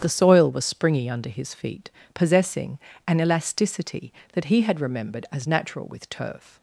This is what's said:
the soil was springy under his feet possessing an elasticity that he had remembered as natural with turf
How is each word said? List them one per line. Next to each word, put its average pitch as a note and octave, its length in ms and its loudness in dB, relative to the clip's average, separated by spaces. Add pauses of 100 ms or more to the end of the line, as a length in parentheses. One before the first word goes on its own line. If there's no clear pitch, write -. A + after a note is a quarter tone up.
the E3+ 80 -2
soil F3+ 400 8
was B2+ 160 -4
springy D3 460 0
under A#2+ 180 -6
his - 240 -10
feet - 380 -10 (240)
possessing F3+ 640 0 (280)
an E3 140 2
elasticity E3+ 920 -2 (220)
that E3+ 120 -2
he G#3+ 160 4
had G#3 180 0
remembered A#2 520 -6
as C3+ 160 -6
natural - 420 -2
with - 220 -16
turf - 540 -10